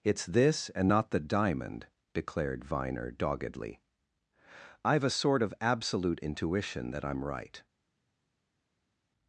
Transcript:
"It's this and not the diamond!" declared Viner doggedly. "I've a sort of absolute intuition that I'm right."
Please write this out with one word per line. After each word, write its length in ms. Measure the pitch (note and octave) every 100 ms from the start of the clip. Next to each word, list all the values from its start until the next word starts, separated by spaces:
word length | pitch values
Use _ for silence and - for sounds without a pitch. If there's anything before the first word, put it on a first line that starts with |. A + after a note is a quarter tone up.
"It's 220 | G#2 G2+
this 440 | - G2 C#3+ D#3+ -
and 220 | F#2 F#2+
not 220 | G#2 -
the 100 | F2+
diamond!" 680 | D2+ G#2 G#2+ C#2+ G#1+ A1 - _ _
declared 500 | F2 - F2 C#2+ C2
Viner 480 | C#2+ D2 C2 B1+ A#1+
doggedly. 680 | - D2+ C#2 C2 B1 A1 - _ _ _ _ _ _ - - - -
"I've 200 | A2+ D3
a 60 | C3
sort 320 | - C#3+ C3+
of 120 | G#2 -
absolute 600 | A2+ B2 - G#2 F2 E2+
intuition 720 | D2+ D2 E2 G2 - - B1
that 120 | C2+
I'm 200 | C#2+ C#2
right." 380 | C#2 C2+ A1+ - _ _ _ _ _ _ _ _ _ _ _ _ _ _ _ _